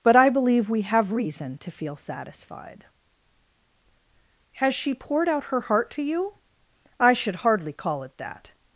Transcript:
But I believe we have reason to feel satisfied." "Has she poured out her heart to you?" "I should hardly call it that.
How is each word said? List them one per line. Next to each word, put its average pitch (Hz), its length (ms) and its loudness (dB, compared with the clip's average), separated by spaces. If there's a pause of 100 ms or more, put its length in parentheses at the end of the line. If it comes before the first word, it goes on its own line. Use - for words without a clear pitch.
But 233 120 6
I 262 140 8
believe 247 400 2
we 226 120 0
have 202 320 0
reason 151 460 -6
to - 100 -12
feel 151 260 -8
satisfied." - 920 -14 (1700)
"Has 269 200 0
she 269 220 -4
poured 320 340 -2
out 294 240 -4
her 247 80 0
heart 220 300 0
to - 100 -8
you?" 330 360 -4 (640)
"I 247 140 6
should 202 320 -4
hardly 180 280 2
call 151 280 -4
it 131 160 -16
that. - 360 -14 (220)